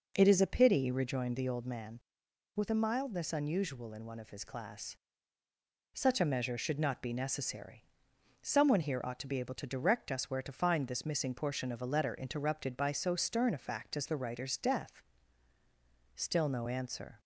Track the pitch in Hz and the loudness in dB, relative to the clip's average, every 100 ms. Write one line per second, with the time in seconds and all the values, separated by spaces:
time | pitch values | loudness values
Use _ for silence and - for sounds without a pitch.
0 | _ - 196 185 190 - 254 160 127 127 | _ 6 8 8 4 6 6 8 2 0
1 | 127 131 123 123 127 123 123 120 110 117 | 0 0 0 0 -2 -2 -4 -6 -8 -12
2 | _ _ _ _ _ - 208 220 220 240 | _ _ _ _ _ -4 0 2 2 0
3 | 269 185 160 151 147 175 196 123 117 107 | 0 -2 -2 -2 0 0 -2 -4 -8 -8
4 | 113 113 110 101 - 120 107 107 - - | -10 -10 -10 -12 -8 -8 -8 -10 -12 -14
5 | _ _ _ _ _ _ _ _ _ - | _ _ _ _ _ _ _ _ _ 0
6 | 269 247 160 127 120 120 - 143 151 127 | 2 2 0 0 -2 -2 -2 0 0 0
7 | 120 120 135 - - 110 - - _ _ | -4 -4 -4 -4 -4 -8 -12 -16 _ _
8 | _ _ _ _ - 285 294 208 147 127 | _ _ _ _ 0 4 6 6 4 0
9 | 127 123 135 131 123 131 127 135 151 240 | -2 -6 -4 -2 -2 -6 -4 0 2 2
10 | - 131 - 131 131 - 175 165 131 123 | 0 -6 -2 -4 -4 -2 2 2 0 -4
11 | 151 - 131 123 147 139 127 117 123 147 | -2 -2 -4 -2 -4 -2 -4 -4 0 0
12 | 135 110 131 151 147 156 135 127 143 139 | 0 -4 -6 -2 -2 -2 -4 -2 -2 0
13 | 185 175 - 226 247 151 - 110 - 147 | -2 -2 -2 0 0 0 -4 -6 -6 -6
14 | - 147 123 120 135 - 240 262 - - | -4 -4 -2 -4 -4 -2 0 0 -4 -16
15 | _ _ _ _ _ _ _ _ _ _ | _ _ _ _ _ _ _ _ _ _
16 | _ - - 175 151 127 117 127 127 - | _ -10 0 2 2 0 -2 -2 -4 -8
17 | - - | -10 -14